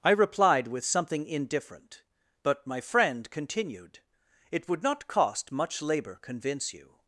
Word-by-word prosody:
I - - +7
replied 200 - +6
with 125 +1 -6
something 160 -2 +1
indifferent; 145 -3 -5 0.4
but 140 0 0
my 130 -1 -5
friend 135 - +3
continued,'' 150 - -6 0.5
It 170 +1 -3
would 175 - -1
not 280 +2 -1
cost - - +1
much 155 +5 -2
labor 150 -1 -2
convince 130 +3 -4
you. - - -22
150 Hz, 145 wpm, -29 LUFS, 130-180 Hz, 0.5 s, I